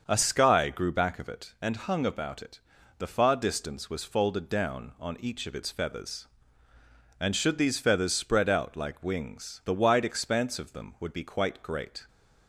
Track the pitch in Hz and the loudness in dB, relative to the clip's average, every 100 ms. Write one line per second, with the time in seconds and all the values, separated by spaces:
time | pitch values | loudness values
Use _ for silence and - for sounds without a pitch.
0 | - 104 - - 135 95 73 - 90 82 | 0 0 2 6 6 6 4 0 0 2
1 | 90 - 73 - - _ 110 110 - 180 | 0 -2 -12 -12 -16 _ -6 -4 -4 -2
2 | 120 - 73 - - - _ _ _ _ | -2 -2 -8 -8 -16 -20 _ _ _ _
3 | 90 - 123 139 110 - 80 69 - 78 | -8 2 4 4 0 -2 -8 -10 -8 -8
4 | - 110 104 95 80 104 87 65 60 - | -4 0 2 0 -2 -2 -2 -6 -12 -10
5 | 85 82 120 113 - 67 - - 80 64 | -8 -6 -8 -6 -8 -8 -8 -4 -4 -6
6 | 50 - - _ _ _ _ - - - | -10 -12 -14 _ _ _ _ -20 -20 -20
7 | _ _ 92 98 156 151 143 - 120 98 | _ _ 0 2 0 2 0 4 4 4
8 | 92 - - 110 98 92 65 80 73 - | 4 0 2 4 4 2 0 -6 -8 -6
9 | 90 92 65 50 - - - 95 113 123 | -4 -4 -6 -12 -16 -10 -4 2 6 4
10 | 120 - - 113 123 - 73 67 50 - | 2 -6 -2 0 0 -6 -10 -12 -14 -10
11 | 85 85 80 - 95 - - 78 - - | -8 -6 -6 -2 -2 -2 -6 -6 -6 -14
12 | - _ _ _ | -18 _ _ _